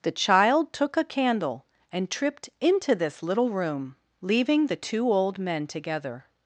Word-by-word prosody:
The 165 Hz, -, -1 dB
child 230 Hz, -, +4 dB
took 285 Hz, +1 st, -2 dB
a 320 Hz, -, +4 dB
candle 235 Hz, -, -1 dB, 0.3 s
and 180 Hz, +1 st, -4 dB
tripped 285 Hz, +5 st, -3 dB
into 335 Hz, -3 st, +3 dB
this 165 Hz, -6 st, -4 dB
little 200 Hz, +9 st, 0 dB
room, 145 Hz, -8 st, -4 dB, 0.3 s
leaving 255 Hz, +10 st, +3 dB
the -, -, -2 dB
two 225 Hz, +3 st, -3 dB
old 195 Hz, -3 st, +1 dB
men 170 Hz, -6 st, -4 dB
together. 145 Hz, -5 st, -7 dB
195 Hz, 160 wpm, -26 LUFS, 165-275 Hz, 0.3 s, child